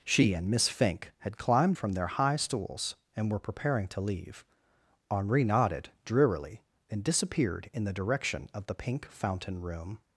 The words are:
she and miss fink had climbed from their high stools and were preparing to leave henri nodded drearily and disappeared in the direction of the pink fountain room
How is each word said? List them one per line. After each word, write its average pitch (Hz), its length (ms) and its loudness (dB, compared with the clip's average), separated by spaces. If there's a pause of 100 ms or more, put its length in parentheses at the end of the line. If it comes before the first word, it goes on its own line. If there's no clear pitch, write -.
she 117 300 4
and 87 160 -2
miss 113 180 2
fink - 520 0
had 104 180 -6
climbed 156 380 4
from 104 200 -2
their 90 140 0
high 139 300 0
stools - 580 -4 (200)
and 110 160 0
were 104 80 0
preparing 120 500 -2
to - 120 -4
leave 98 440 -4 (640)
henri 104 340 2
nodded 107 460 4 (160)
drearily 107 580 2 (260)
and 104 140 -4
disappeared 120 720 0
in 110 120 -2
the 98 80 -2
direction 98 600 -2
of 101 140 -8
the 98 80 -6
pink 123 340 -6
fountain 92 540 -4
room 87 400 -8 (160)